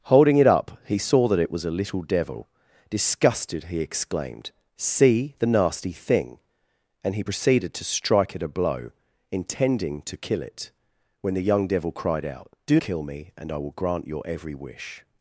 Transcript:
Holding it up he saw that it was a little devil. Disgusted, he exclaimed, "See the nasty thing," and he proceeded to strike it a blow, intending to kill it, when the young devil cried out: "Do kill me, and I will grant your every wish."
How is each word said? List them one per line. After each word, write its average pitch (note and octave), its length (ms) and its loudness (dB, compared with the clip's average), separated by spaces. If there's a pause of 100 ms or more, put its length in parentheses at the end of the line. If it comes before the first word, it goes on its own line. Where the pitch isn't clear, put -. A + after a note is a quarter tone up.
Holding C#3+ 320 8
it C#3 100 8
up - 380 4
he G#2+ 120 -2
saw B2 300 4
that G2+ 120 4
it E2 120 0
was E2 120 -4
a E2+ 80 -2
little F#2+ 300 -2
devil. C#2+ 460 -4 (420)
Disgusted, - 760 0
he F2 160 -4
exclaimed, C#2 680 -6 (260)
"See C3+ 640 2
the - 80 0
nasty G2 460 2
thing," D2 480 -2 (640)
and G2 100 -2
he G2+ 160 -4
proceeded G2+ 460 0
to - 200 -8
strike - 400 0
it E2+ 100 -8
a D#2+ 40 -6
blow, D2 440 -4 (380)
intending F#2+ 760 -2
to - 120 -12
kill F#2 260 -4
it, - 300 -14 (480)
when F#2+ 140 -4
the F#2 100 -2
young G2+ 240 2
devil E2+ 240 -2
cried D#2+ 320 -4
out: C#2 260 -12 (160)
"Do D3+ 140 4
kill E2+ 240 -4
me, D2 340 -12
and D#2 140 -10
I D2+ 80 -6
will C#2+ 140 -8
grant F2 340 -4
your D2+ 180 -8
every D#2+ 300 -8
wish." - 500 -16 (160)